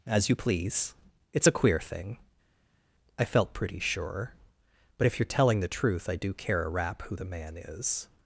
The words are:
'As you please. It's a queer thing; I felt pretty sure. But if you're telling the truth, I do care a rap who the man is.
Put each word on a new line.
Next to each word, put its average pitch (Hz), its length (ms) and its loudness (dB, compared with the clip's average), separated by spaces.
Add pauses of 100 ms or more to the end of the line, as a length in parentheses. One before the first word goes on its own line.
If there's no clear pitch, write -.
'As 107 220 2
you 127 60 6
please. - 600 -4 (380)
It's - 140 4
a 160 60 10
queer 87 280 4
thing; 87 380 -10 (1000)
I 123 60 2
felt - 280 2
pretty - 260 -6
sure. 87 540 -6 (640)
But 117 100 4
if - 140 2
you're 113 60 2
telling 120 340 4
the 87 80 0
truth, 95 400 0
I 90 80 -2
do 98 180 -4
care 87 300 -2
a 80 60 -4
rap 85 340 -4
who 92 140 -6
the 90 100 -8
man 82 320 -10
is. - 520 -8 (180)